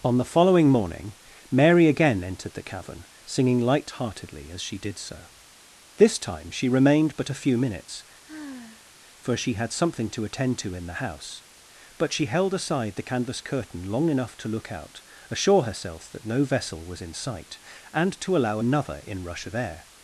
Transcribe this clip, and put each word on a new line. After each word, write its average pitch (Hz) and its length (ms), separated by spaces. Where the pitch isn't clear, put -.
On 123 140
the 123 80
following 170 460
morning 101 420
Mary 160 360
again 139 360
entered 92 320
the - 80
cavern, - 420
singing 127 360
light 123 320
heartedly 76 580
as 90 100
she - 200
did 101 180
so. - 300
This 220 200
time 82 320
she 131 180
remained 143 480
but - 140
a 139 140
few 135 120
minutes, 117 480
for 120 160
she 120 180
had 113 200
something 139 380
to 107 140
attend 127 340
to 92 160
in 87 100
the 87 160
house; 82 400
but 156 160
she 156 120
held 180 280
aside 127 440
the - 120
canvas 127 340
curtain 95 440
long 123 240
enough 131 300
to 117 100
look 110 240
out, - 300
assure 190 320
herself 92 480
that - 140
no 120 180
vessel 110 420
was 87 160
in 85 120
sight, - 480
and 175 260
to 190 160
allow 110 240
another 117 480
inrush 90 420
of 95 80
air. 98 320